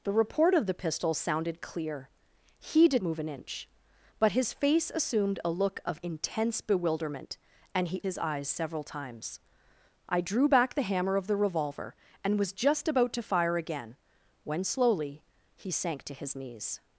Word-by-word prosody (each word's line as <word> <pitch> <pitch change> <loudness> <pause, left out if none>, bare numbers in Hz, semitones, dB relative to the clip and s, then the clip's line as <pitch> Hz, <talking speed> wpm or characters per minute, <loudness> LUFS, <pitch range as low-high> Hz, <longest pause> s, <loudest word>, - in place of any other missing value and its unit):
The 200 - -1
report 305 - +4
of 315 - +4
the 185 - 0
pistol 165 -1 -1
sounded 165 +1 -2
clear. 155 -5 -6 0.5
He 325 +1 +7
did 255 - +1
move 165 -2 -2
an 155 0 -3
inch 140 -4 -8 0.5
but 215 -1 +5
his 255 -2 +1
face 315 +3 +2
assumed 210 - +1
a 170 - 0
look 195 +3 -1
of 155 - -4
intense 215 +7 -1
bewilderment 160 -7 -1 0.3
and 180 -2 +1
he 185 +2 -5
his 190 -2 -3
eyes 150 -3 -2
several 160 0 -2
times. 135 -7 -9 0.7
I 180 0 +2
drew 220 +11 +3
back 255 -3 +5
the 285 - +1
hammer 190 -1 0
of 195 -1 -1
the 210 -1 +1
revolver 165 -8 -1 0.3
and 205 +1 +2
was 200 -2 0
just 290 +9 +2
about 250 -6 +3
to 235 - -2
fire 175 -4 +1
again, 145 -8 -5 0.5
when 155 +5 -3
slowly 185 - +1 0.3
he 190 - -8
sank 165 -5 -1
to 140 - -9
his 140 0 -5
knees. 120 -5 -6
180 Hz, 175 wpm, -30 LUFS, 155-220 Hz, 0.7 s, He